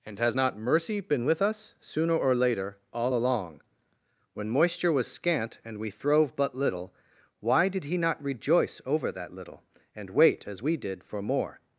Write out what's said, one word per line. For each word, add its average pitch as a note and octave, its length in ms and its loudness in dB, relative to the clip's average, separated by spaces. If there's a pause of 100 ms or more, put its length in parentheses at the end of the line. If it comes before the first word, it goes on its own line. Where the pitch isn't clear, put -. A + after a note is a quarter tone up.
And G#2 140 -10
has A#2 160 2
not C3 260 0
mercy E3 420 0
been B2+ 240 -2
with D#3+ 180 2
us, G#3+ 380 -2
sooner E3 360 0
or C3+ 180 2
later, A2 440 0 (140)
all B2 220 0
along? A2+ 480 0 (720)
When G#2+ 160 -4
moisture E3 440 2
was C3 180 0
scant, C3 540 -2
and A2 140 -8
we G#2+ 100 -4
throve C#3+ 460 2
but C#3 200 0
little, F#2+ 380 -2 (460)
why C#3 300 2
did F3+ 160 -4
he D#3+ 120 -2
not E3+ 260 0
rejoice C#3 640 2
over C3+ 260 0
that F2+ 220 -8
little, E2+ 300 -12 (320)
and G2+ 160 -10
wait, C#3 360 4
as G2+ 160 -8
we D3+ 160 0
did, F#2+ 260 -6
for G2+ 180 -6
more? A2+ 400 -2 (180)